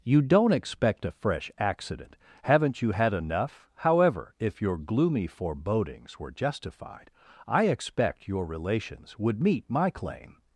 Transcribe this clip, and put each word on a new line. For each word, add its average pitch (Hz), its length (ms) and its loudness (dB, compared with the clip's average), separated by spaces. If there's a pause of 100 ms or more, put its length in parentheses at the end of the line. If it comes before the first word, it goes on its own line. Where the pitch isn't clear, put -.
"You 143 200 4
don't 196 280 6
expect - 540 0
a 92 60 -2
fresh - 480 -4
accident! 95 580 -6 (280)
Haven't 147 360 2
you 110 120 0
had 110 200 2
enough? 85 640 -4
However, 160 640 2
if 110 220 -2
your 92 160 0
gloomy 110 500 0
forebodings 82 880 -6
were 67 140 -10
justified, - 760 -8 (360)
I 175 180 2
expect - 640 -2
your 95 180 -2
relations 82 760 -6
would 110 240 0
meet 180 260 0
my 160 220 0
claim." 64 540 -10 (120)